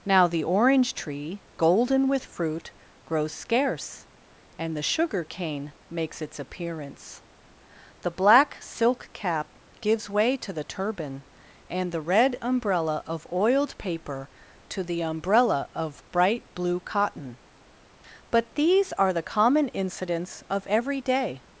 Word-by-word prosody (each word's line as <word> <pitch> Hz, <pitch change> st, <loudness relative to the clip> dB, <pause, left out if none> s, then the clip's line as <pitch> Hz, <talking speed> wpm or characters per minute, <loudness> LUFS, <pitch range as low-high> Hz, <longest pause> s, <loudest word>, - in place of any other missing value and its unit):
Now 190 Hz, -2 st, +7 dB
the 165 Hz, -2 st, -1 dB
orange 250 Hz, -, +4 dB
tree, 150 Hz, +6 st, -7 dB
golden 245 Hz, +11 st, +4 dB
with 270 Hz, -1 st, +1 dB
fruit, 165 Hz, -1 st, -5 dB, 0.3 s
grows 155 Hz, -1 st, -1 dB
scarce 255 Hz, +3 st, -1 dB, 0.5 s
and 165 Hz, -1 st, -4 dB
the 150 Hz, -, -4 dB
sugar 315 Hz, -, +1 dB
cane 150 Hz, -4 st, -6 dB, 0.2 s
makes 165 Hz, -1 st, -5 dB
its 150 Hz, -1 st, -8 dB
appearance. 155 Hz, 0 st, -9 dB, 0.8 s
The 175 Hz, -, -2 dB
black 210 Hz, -, +6 dB
silk 240 Hz, +2 st, 0 dB
cap 165 Hz, -6 st, -3 dB, 0.2 s
gives 220 Hz, -1 st, 0 dB
way 215 Hz, +6 st, +3 dB
to 200 Hz, -6 st, -7 dB
the 155 Hz, -3 st, -5 dB
turban 160 Hz, -8 st, -5 dB, 0.5 s
and 180 Hz, 0 st, -2 dB
the 165 Hz, -1 st, -3 dB
red 225 Hz, -, +4 dB
umbrella 195 Hz, -11 st, 0 dB
of 165 Hz, -1 st, -6 dB
oiled 240 Hz, +11 st, +2 dB
paper 145 Hz, -7 st, -6 dB, 0.4 s
to 190 Hz, -, -3 dB
the 170 Hz, -1 st, -3 dB
umbrella 165 Hz, -, +2 dB
of 155 Hz, -3 st, -6 dB
bright 185 Hz, +6 st, +3 dB
blue 180 Hz, 0 st, -1 dB
cotton. 180 Hz, -, -2 dB, 0.9 s
But 230 Hz, 0 st, +1 dB
these 370 Hz, +6 st, +4 dB
are 190 Hz, -1 st, +3 dB
the 170 Hz, -2 st, -2 dB
common 250 Hz, -, +4 dB
incidents 180 Hz, -3 st, -4 dB
of 195 Hz, 0 st, -2 dB
every 255 Hz, +7 st, +1 dB
day. 255 Hz, -, -1 dB
185 Hz, 135 wpm, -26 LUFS, 160-235 Hz, 0.9 s, Now